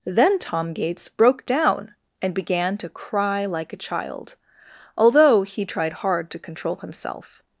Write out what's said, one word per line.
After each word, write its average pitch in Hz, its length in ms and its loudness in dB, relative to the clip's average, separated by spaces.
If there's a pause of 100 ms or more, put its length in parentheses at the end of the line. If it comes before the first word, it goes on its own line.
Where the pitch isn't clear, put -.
Then 277 340 4
Tom 165 340 -4
Gates 165 360 -4
broke 254 360 2
down 269 480 0 (280)
and 190 120 -2
began 185 440 -2
to - 120 -8
cry 202 560 -2
like 165 280 -6
a 180 40 -14
child, - 580 -8 (640)
although 233 460 6
he 196 220 -6
tried 160 280 -4
hard 170 380 -2
to 165 80 -10
control 165 380 -6
himself. - 680 -10 (160)